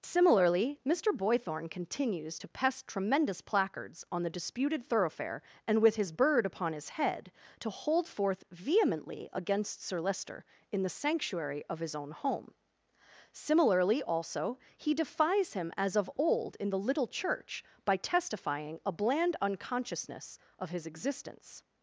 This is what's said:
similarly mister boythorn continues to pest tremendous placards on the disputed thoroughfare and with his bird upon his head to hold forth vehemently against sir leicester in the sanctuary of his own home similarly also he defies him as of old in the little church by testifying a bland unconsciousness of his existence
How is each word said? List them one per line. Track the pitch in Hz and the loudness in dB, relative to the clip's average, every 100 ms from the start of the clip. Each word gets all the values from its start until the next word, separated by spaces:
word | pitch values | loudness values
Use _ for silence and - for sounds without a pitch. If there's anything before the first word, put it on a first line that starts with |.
similarly | - 349 359 214 180 175 247 285 | 0 4 6 8 6 4 0 -2
mister | 254 349 440 | -2 0 0
boythorn | 262 190 233 - 156 165 | 0 2 2 0 -6 -6
continues | - 175 - 262 175 156 - | -6 -6 -2 -2 -2 -4 -10
to | - | -12
pest | - 262 - - | 0 0 0 -8
tremendous | 202 196 285 269 185 | -4 0 2 2 -2
placards | - 202 190 - 104 170 - | 0 0 0 -4 -10 -14 -6
on | 175 | -4
the | 170 | -2
disputed | 170 - - 277 311 | -4 -8 -4 -2 -2
thoroughfare | - 226 170 - 107 120 - - - | 0 2 2 0 -6 -6 -12 -12 0
and | 214 | 6
with | 220 220 | 6 4
his | 190 | -4
bird | 160 285 285 | 2 4 6
upon | 196 - 170 | 4 2 -2
his | 156 - | -2 -8
head | - 254 - - _ - - | -2 -2 -2 -12 _ -20 -8
to | 233 | -8
hold | - - 330 330 | -4 0 0 0
forth | - 196 185 - | -2 0 0 -8
vehemently | 170 202 381 320 160 - - - | -10 2 4 4 0 -4 -10 -8
against | - 175 196 208 - | -6 0 0 0 -8
sir | - 180 | -6 -2
leicester | 175 - - - - _ _ | -2 -2 -8 -14 -16 _ _
in | 208 | -2
the | 185 | -2
sanctuary | - 294 320 - 175 147 143 - | -2 -2 -2 -2 -4 -4 -6 -6
of | 160 | -6
his | 160 | -4
own | 151 143 | -6 -8
home | - 277 208 - _ _ _ _ _ _ - - | -6 -4 -4 -8 _ _ _ _ _ _ -20 -20
similarly | - - 311 277 185 180 262 | -14 2 4 6 6 4 2
also | - 165 165 156 165 254 _ _ | 2 -2 -2 -4 -4 -4 _ _
he | 294 | 0
defies | 285 311 - 311 403 370 | 0 0 2 2 4 0
him | 196 165 - | -2 -4 -2
as | 196 | 2
of | 202 185 - | 2 0 0
old | 320 190 220 - | 2 2 0 -4
in | 202 | -2
the | 190 | 0
little | 208 302 240 | 0 0 0
church | - 359 - - - - _ | -2 -2 -4 -6 -14 -14 _
by | - 196 | 0 0
testifying | - 240 - 208 - 143 151 160 | 2 0 0 -6 -4 -4 -6 -4
a | 202 | -6
bland | 165 214 294 349 - | 0 0 2 0 0
unconsciousness | 202 196 - 247 247 175 - - - - _ _ | -2 -4 -4 -4 -4 -8 -8 -12 -14 -20 _ _
of | 151 | -6
his | 175 156 | -6 -8
existence | 160 233 - - - - - _ _ | -4 -4 -4 -10 -16 -20 -20 _ _